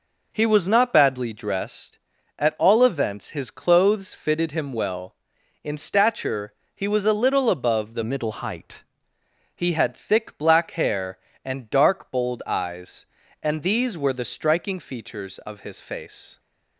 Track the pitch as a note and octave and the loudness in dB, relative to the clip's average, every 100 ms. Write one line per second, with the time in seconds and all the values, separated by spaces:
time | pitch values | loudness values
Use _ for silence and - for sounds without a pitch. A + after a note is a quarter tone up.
0 | _ _ _ - A3 G#3+ E3+ A3+ B3 D#3 | _ _ _ -2 2 2 4 2 4 4
1 | C#3 B2+ A#2+ A2 G#2 F#2+ A2 - - _ | 4 2 -6 -4 -2 -2 -4 -8 -10 _
2 | _ _ _ - D3+ - E3 A3+ B3 D3+ | _ _ _ -2 -2 2 4 6 4 2
3 | A2+ G2+ - D3+ B2+ - - F3 G3 G#3+ | -4 -4 -8 -8 -8 -4 4 6 6 0
4 | F#3+ - - D#3 E3 D#3 C#3+ A#2 G2+ F#2 | -4 -6 -2 -2 -2 -4 -4 -2 -2 -4
5 | F#2 _ _ _ _ _ D3 D3+ - G3+ | -10 _ _ _ _ _ -8 -6 0 2
6 | A3 - C3+ G#2+ G#2 _ _ _ G3+ G#3 | 2 0 -4 -4 -6 _ _ _ -2 0
7 | G3 G#3+ B3+ C#4 B3+ D#3 A#2+ A2 G#2+ A#2 | 2 2 2 2 2 0 0 0 -2 -4
8 | A2+ C3+ A2 - A#2 F2 - - _ _ | -4 -2 -4 -4 -8 -8 -12 -20 _ _
9 | _ _ _ _ _ _ F3 D#3+ B2 - | _ _ _ _ _ _ -2 2 0 0
10 | - A3 - _ D#3+ E3 E3+ - C3+ G2+ | 0 0 0 _ 4 4 2 -2 -2 0
11 | F#2 F#2 _ _ C3+ C3+ A2+ C#3 D#3 F#3+ | -4 -10 _ _ -8 -8 0 4 4 2
12 | - B2+ B2 A#2+ A2 G2 F2+ F2+ F2+ - | -4 -2 -2 -4 -4 -2 -2 -8 -12 -16
13 | - _ _ _ D3+ D#3 D#3 A3 B3 F3+ | -18 _ _ _ -4 -2 0 0 -2 0
14 | C#3 B2 A#2+ - D#3 E3+ G3+ F#3 - B2 | -2 0 -4 -2 0 0 -2 -8 -8 -10
15 | - G#2+ F#2+ - G#2+ G#2 G#2+ F#2+ - F#2 | -8 -10 -10 -10 -12 -12 -12 -14 -10 -10
16 | D#2+ - - - _ _ _ | -8 -12 -12 -14 _ _ _